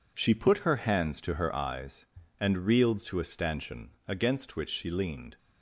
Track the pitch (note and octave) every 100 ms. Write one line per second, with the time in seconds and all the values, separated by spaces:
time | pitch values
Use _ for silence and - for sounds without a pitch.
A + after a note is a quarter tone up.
0 | _ - - A2 - G3+ E3+ C3 A2+ G2
1 | D#2+ C#2+ - D2+ E2 C#2+ C2+ C2 C2+ -
2 | - - - _ G2+ F#2 F#2+ A#2+ A#2+ G#2+
3 | - F2+ D#2+ - E2 D2+ - A#1+ A1 _
4 | - F#2+ A#2 C3+ - - D2 - E2+ F2
5 | F#2 C#2 A#1+ - _ _